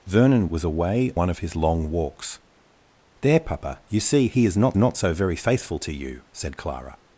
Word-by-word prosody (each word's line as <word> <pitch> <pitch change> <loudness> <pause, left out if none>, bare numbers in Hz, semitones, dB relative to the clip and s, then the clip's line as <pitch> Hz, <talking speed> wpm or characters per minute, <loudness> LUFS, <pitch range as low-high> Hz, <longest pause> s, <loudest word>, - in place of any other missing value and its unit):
Vernon 115 +1 +5
Was 80 +1 -5
away 90 +10 0
one 85 +1 +1
of 85 - -4
his 85 - -7
long 80 -1 0
walks. 85 0 -5 0.8
"There, 150 +4 +5
papa, 160 - -9
you 105 -1 0
see 125 +5 +4
he 120 0 +3
is 105 - -1
not 105 0 +3
not 120 +6 +3
so 90 -4 +1
very 90 0 -1
faithful - - -1
to 80 - -6
you," 65 -3 -11
said - - -8
Clara. 65 +1 -10
90 Hz, 190 wpm, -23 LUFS, 80-120 Hz, 0.8 s, Vernon